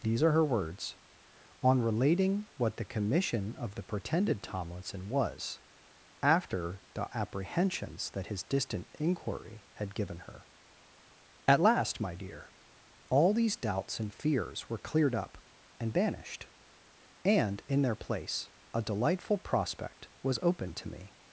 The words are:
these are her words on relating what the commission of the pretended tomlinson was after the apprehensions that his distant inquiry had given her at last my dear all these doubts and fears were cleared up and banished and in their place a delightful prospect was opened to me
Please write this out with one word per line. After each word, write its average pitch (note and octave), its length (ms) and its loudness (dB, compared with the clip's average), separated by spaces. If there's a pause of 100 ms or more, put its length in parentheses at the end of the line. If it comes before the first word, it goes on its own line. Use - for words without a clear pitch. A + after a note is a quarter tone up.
these A#2 220 2
are D#3+ 80 6
her D#3 140 6
words F#2+ 520 -2 (640)
on C3 200 6
relating E3+ 680 2 (100)
what A#2 200 0
the G#2+ 80 -4
commission A2 680 0
of G#2 200 -6
the G2+ 80 -6
pretended C3+ 580 -2
tomlinson F2+ 680 -6
was G#2+ 500 -2 (640)
after G2 580 2 (140)
the G#2 180 -4
apprehensions - 960 -2
that F#2+ 160 -6
his G2+ 180 -4
distant B2 420 -2 (120)
inquiry D3 680 -4 (100)
had G2 200 -6
given F#2 260 -4
her - 260 -16 (1000)
at C#3 100 8
last F3 400 2
my F#2 160 -4
dear E2+ 380 -12 (560)
all D#3+ 240 4
these A3+ 240 2
doubts G2 420 -2
and G#2+ 140 -4
fears G#2+ 560 -2
were A2+ 100 -4
cleared D3 380 2
up - 260 -6 (380)
and A2+ 120 -2
banished - 540 -2 (800)
and B2 420 4
in C#3 160 4
their A#2 140 2
place - 540 -4 (220)
a A2+ 100 2
delightful C3+ 540 0
prospect - 680 -4 (160)
was C3+ 180 0
opened B2+ 360 0
to - 120 -10
me E2+ 280 -14 (160)